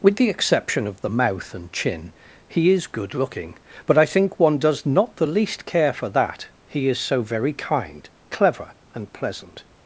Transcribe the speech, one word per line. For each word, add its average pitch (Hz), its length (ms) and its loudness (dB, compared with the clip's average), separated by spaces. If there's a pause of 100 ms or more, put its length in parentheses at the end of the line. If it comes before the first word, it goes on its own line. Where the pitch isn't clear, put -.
With 202 140 4
the 233 160 2
exception - 560 -2
of 101 140 -8
the 95 100 -4
mouth 107 440 0
and 87 200 -14
chin, 85 400 -6 (340)
he 170 240 2
is 185 160 2
good 101 280 -8
looking, 98 440 -6 (260)
but 127 140 4
I 160 60 8
think 196 340 2
one 151 180 6
does 151 280 0
not 160 320 2
the 160 100 2
least 190 400 -2
care 151 300 2
for - 160 -6
that, 117 400 -2 (160)
he 135 200 -4
is 127 120 0
so 127 240 -2
very 113 320 -2
kind, 87 520 -4 (220)
clever, - 460 0 (180)
and 107 180 -10
pleasant. - 540 -10 (200)